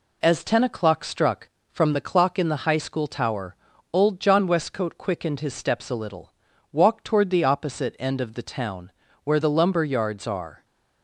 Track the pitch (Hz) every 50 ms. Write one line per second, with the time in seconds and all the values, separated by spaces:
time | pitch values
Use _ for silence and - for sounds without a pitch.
0 | _ _ _ _ - 165 170 - - - 220 226 247 247 - - - 160 160 -
1 | - - - - 165 127 101 _ - _ _ _ _ _ _ - 160 151 147 143
2 | _ - - 185 175 180 _ - 175 165 156 127 - 165 156 156 - - - 160
3 | 151 143 - - 131 113 110 101 95 90 - _ _ _ _ _ _ _ - 185
4 | 202 214 190 180 - 202 190 202 196 175 175 165 - - - - 185 170 - -
5 | - - 175 _ - 160 147 135 151 143 - - - 143 123 - - - 127 113
6 | 110 104 98 87 80 _ _ _ _ _ _ _ _ _ - 147 175 214 220 _
7 | _ - 220 208 208 180 180 175 156 131 139 - - 143 - - 139 120 - -
8 | 127 131 139 127 127 110 110 120 117 - - - 123 107 95 90 90 92 _ _
9 | _ _ _ _ _ 143 151 151 147 151 147 156 170 190 180 175 156 147 135 120
10 | 110 107 107 101 - 120 104 92 85 80 76 _ _ _ _ _ _ _ _ _